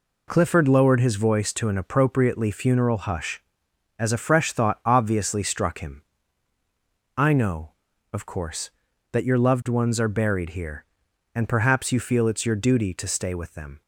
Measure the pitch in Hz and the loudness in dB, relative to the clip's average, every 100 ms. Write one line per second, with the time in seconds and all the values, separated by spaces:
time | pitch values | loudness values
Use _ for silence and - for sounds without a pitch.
0 | _ _ _ 165 170 175 139 135 135 127 | _ _ _ 0 4 4 6 6 6 4
1 | 127 101 110 107 104 - 113 98 92 135 | 2 2 2 0 -2 -4 -2 -2 -2 0
2 | 135 135 123 113 110 - 127 127 120 110 | 2 2 0 0 -4 0 0 2 2 0
3 | 104 82 - - _ _ _ _ _ - | -4 -6 -6 -12 _ _ _ _ _ -6
4 | 110 113 - 160 - - 110 - 113 123 | -4 -2 2 2 2 0 0 0 2 2
5 | 110 110 95 104 95 - 92 - 78 69 | 2 -2 -2 -4 -4 -2 -4 -4 -12 -12
6 | _ _ _ _ _ _ _ _ _ _ | _ _ _ _ _ _ _ _ _ _
7 | _ - 147 143 107 82 78 _ _ _ | _ 0 2 4 2 -2 -10 _ _ _
8 | _ 101 - 98 82 - - _ _ _ | _ -10 -8 -8 -8 -8 -12 _ _ _
9 | _ 120 123 127 123 127 120 120 120 113 | _ -4 0 2 4 2 0 0 0 0
10 | 113 101 107 95 87 90 82 76 _ _ | 0 0 0 0 -4 -8 -10 -12 _ _
11 | _ _ _ 117 110 117 123 131 - 123 | _ _ _ -6 -2 0 2 0 0 -4
12 | - 120 113 107 117 107 123 127 98 87 | 0 0 0 -2 -4 0 0 0 -2 -6
13 | 87 - 95 90 82 - 73 69 | -8 -6 -6 -6 -8 -12 -16 -16